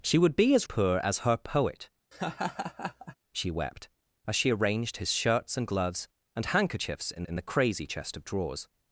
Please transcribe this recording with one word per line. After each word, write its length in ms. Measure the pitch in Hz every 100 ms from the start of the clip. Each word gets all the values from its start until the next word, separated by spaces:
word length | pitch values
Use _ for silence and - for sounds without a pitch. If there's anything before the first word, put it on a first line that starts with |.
She 140 | - 156
would 180 | 175
be 180 | 143 233
as 120 | 269
poor 360 | - - 95 92
as 160 | 98 98
her 180 | 120 117
poet, 520 | - 147 107 - - _ _ - 170 - 180 - 180 - - _ - - _
she 180 | - 90
wept, 380 | 80 71 - - _ _ _ -
as 80 |
she 160 | 107 131
arranged 460 | 107 104 107 117 -
his 140 | 104
shirts 460 | - 117 113 - -
and 100 | 117
gloves 420 | 98 90 90 - _ _
and 120 | - 113
handkerchiefs 640 | 185 196 101 - 73 -
in 140 | -
in 140 | 85 85
the 60 |
crazy 440 | - - 127 95 76
chest 300 | - 73 -
of 80 |
drawers. 440 | - 98 82 69 - _ _